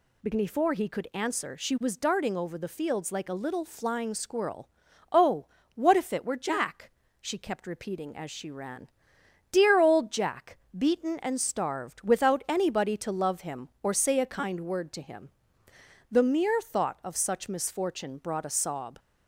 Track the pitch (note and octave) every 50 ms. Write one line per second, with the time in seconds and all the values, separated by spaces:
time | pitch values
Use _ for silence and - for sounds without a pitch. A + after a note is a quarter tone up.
0 | _ _ _ _ - G#3 G#3 A3 G#3 F3+ - C#4+ D#4 E4 C#4+ F#3 G#3+ G3+ - G#3
1 | F#3 - - F#3+ G#3 A#3+ A#3+ - - C3+ C3 D#3 - - C4+ B3 A#3+ C4 F#3+ _
2 | - D4+ F4+ G4 D4+ A#3 G3 F3 F3 E3+ E3 E3+ E3+ F3 - - D#4 E4 B3+ G3+
3 | F3 - F#3+ G3 F#3+ - F3+ F#3+ A3 D#4 E4 F4 D#4+ - - - A#3 A3+ A#3 A#3+
4 | A#3 A3 G#3+ - - - - A#3+ G3+ D3+ F#2 - - _ _ _ _ _ _ _
5 | _ _ - E4 F4+ D4 G3+ D3 C#3 _ _ _ _ _ _ A#3 A#3+ E4+ G4 F#4
6 | - - - E3 - B3 C#4 C4 - F#4+ G#4+ G4+ D#4 - - - - - _ _
7 | _ _ _ _ - - - F#3+ - - F#3+ - - F3+ E3+ _ - G#3 F#3+ E3
8 | D3+ C#3+ - C#3+ D#3 D3+ - - - D#3 C#3 C#3 C3+ C3 B2+ B2 - - _ _
9 | _ _ _ _ _ _ _ _ _ _ - F#4 G4+ G#4 G4+ F#4 E4 D#4+ D#4+ D#4+
10 | B3 G#3+ - A3 G3+ D#3 - - _ - - _ _ _ - F#3 A#3+ D4+ F4 -
11 | - D#4+ E4 - - C4 C4 B3 - - - A3 F#3 D3+ C#3 C3+ B2 B2+ - -
12 | - G3+ A#3 A3+ C#4 C4 C4+ C4+ - - D4+ F4+ G4 E4 G#3+ G#3+ G#3 G#3 G#3+ G#3
13 | - A3 F#3+ F#3+ F#3+ F#3 F#3 F3 - E3 C#3 B2 B2+ - _ _ - G3 G3 -
14 | - C#4 C4+ C4 B3+ B3+ - - F3+ G3 F#3 E3+ E3 E3+ F#3 F3+ E3+ D3+ - E3+
15 | D3+ - B2 G#2 B2 C#3 _ _ _ _ _ _ _ - - - - - - -
16 | _ _ G#3+ B3 B3 B3+ C4+ D#4 F4 G#4 A4+ A4+ - - - G3+ E3 C#3 - _
17 | - F#3 F3 - - - F#3+ - - - F#3+ E3+ - - - G3+ F#3+ F3+ E3+ -
18 | - C#3 C3 C#3+ - E3+ D#3+ D#3 D#3+ C#3+ - - - E3+ C#3+ C#3 B2+ A#2+ C3+ -
19 | _ _ _ _ _